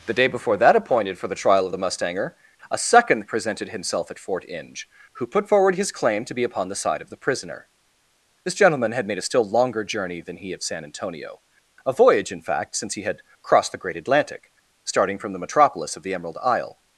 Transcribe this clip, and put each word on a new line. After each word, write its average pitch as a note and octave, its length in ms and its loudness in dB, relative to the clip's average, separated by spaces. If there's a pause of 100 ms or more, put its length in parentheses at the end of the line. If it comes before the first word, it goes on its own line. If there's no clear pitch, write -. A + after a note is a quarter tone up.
The A2 80 -4
day B2+ 100 4
before A#2+ 320 -2
that B2+ 180 6
appointed A2 440 0
for - 80 -8
the F#2 80 -4
trial G2 320 4
of F#2 80 -6
the F#2 60 -6
mustanger, F#2+ 560 -4 (360)
a A2 80 -2
second D#3 480 4
presented G#2 440 -4
himself F#2+ 400 -4
at F2 80 -14
Fort F#2 300 -6
Inge, D2 400 -12 (260)
who C3+ 120 -6
put G3+ 220 -2
forward G3 260 6
his G3 160 -2
claim A2+ 340 0
to C#3 100 -10
be A#2+ 100 0
upon G2 240 -4
the G2 80 -8
side D#2 240 -2
of - 100 -16
the G2+ 60 -14
prisoner. F#2 500 -6 (800)
This F3+ 100 -6
gentleman C3+ 380 4
had A#2 160 -4
made G2 100 -2
a - 80 -8
still B2+ 160 2
longer A2 400 0
journey F2+ 380 -6
than F2 160 -12
he F#2 160 -10
of E2 100 -10
San E2 220 -8
Antonio; E2 560 -10 (440)
a C3 60 0
voyage, C#3 400 4
in F2 100 -10
fact: D#2+ 360 -4
since G#2+ 180 -6
he G#2 80 -8
had G2 200 -6 (200)
crossed - 300 4
the - 100 -12
great E2+ 140 -6
Atlantic, B2+ 560 -2 (320)
starting G2 340 0
from G2+ 140 -8
the F#2 60 -8
metropolis F2+ 580 2
of E2 60 -18
the F#2+ 120 -4
Emerald E2+ 260 -8
Isle. A2+ 380 -2 (200)